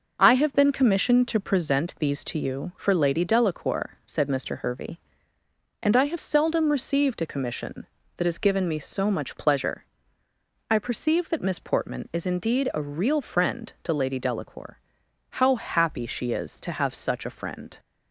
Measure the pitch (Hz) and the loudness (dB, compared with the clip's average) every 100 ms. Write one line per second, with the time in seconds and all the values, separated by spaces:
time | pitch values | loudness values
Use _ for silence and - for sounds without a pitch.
0 | _ - 190 247 294 - 285 - 254 196 | _ 4 4 6 2 4 4 4 2 2
1 | - 247 247 214 - 190 151 139 165 - | 4 4 4 -2 0 0 2 0 0 -2
2 | 143 143 - 156 139 135 165 - - 185 | -2 0 -2 -2 -2 -4 -6 -2 0 4
3 | 143 143 175 226 226 - - - - - | 4 2 2 4 2 0 -2 -2 -6 -12
4 | - - 143 131 - 139 - 127 - 165 | -6 -2 0 0 -2 -4 -4 -4 -8 -10
5 | _ _ _ _ _ _ _ _ - 240 | _ _ _ _ _ _ _ _ 2 2
6 | 294 320 - 302 320 330 311 285 - 277 | 2 -2 0 2 2 2 2 0 0 0
7 | 285 - 160 139 127 - - - - _ | 0 0 -6 -4 -4 -4 -8 -10 -14 _
8 | _ - 175 170 202 196 180 156 - - | _ -2 -2 2 0 2 -2 -2 -4 -2
9 | 202 185 135 - 151 139 82 - _ _ | 0 0 -2 0 2 2 -2 -6 _ _
10 | _ _ _ _ _ _ _ 214 - 226 | _ _ _ _ _ _ _ 0 0 -2
11 | - 330 339 - 196 180 - 123 - 123 | 0 0 0 -2 -2 -4 0 0 0 -8
12 | 123 170 180 180 220 247 277 - 143 147 | -4 -4 -2 -2 0 0 0 -2 -4 -2
13 | 220 302 - - 165 55 - - - 151 | 0 0 0 0 0 -2 -10 -8 -2 0
14 | 131 131 127 113 95 - - - _ _ | 0 0 -2 -4 -6 -12 -14 -18 _ _
15 | _ _ _ - 262 247 - - 165 - | _ _ _ 2 2 4 0 0 0 -2
16 | 120 - 123 110 85 - - 151 139 - | -6 -4 -2 -2 -4 -8 -8 -2 -2 -2
17 | - 123 - - 92 - 82 - _ _ | -4 -4 -6 -8 -10 -8 -12 -16 _ _
18 | _ | _